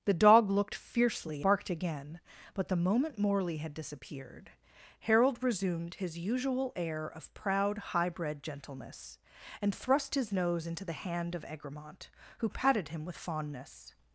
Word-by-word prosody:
The 200 - +4
dog 210 +3 +9
looked 200 0 +1
fiercely 205 - -1
barked 200 +3 +3
again, 160 -3 -4 0.3
but 190 -2 -2
the 185 - 0
moment 225 - +2
Morley 200 -6 +1
had 155 0 -6
disappeared, 145 -3 -11 0.5
Harold 235 +3 +5
resumed 180 -8 -1
his 175 -3 -5
usual 255 +6 -1
air 160 -3 -3
of 160 0 -12
proud 200 0 0
high 175 -3 0
bred 150 -4 -5
gentleness, 135 - -10 0.4
and 205 -1 +1
thrust 275 +5 +1
his 245 -7 -1
nose 175 -3 0
into 170 +4 -6
the 170 +2 -6
hand 170 0 -3
of 160 - -10
Egremont, 150 0 -11 0.3
who 225 - 0
patted 215 - +2
him 155 0 -7
with 180 - -8
fondness. 150 -5 -8
175 Hz, 155 wpm, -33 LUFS, 155-205 Hz, 0.5 s, dog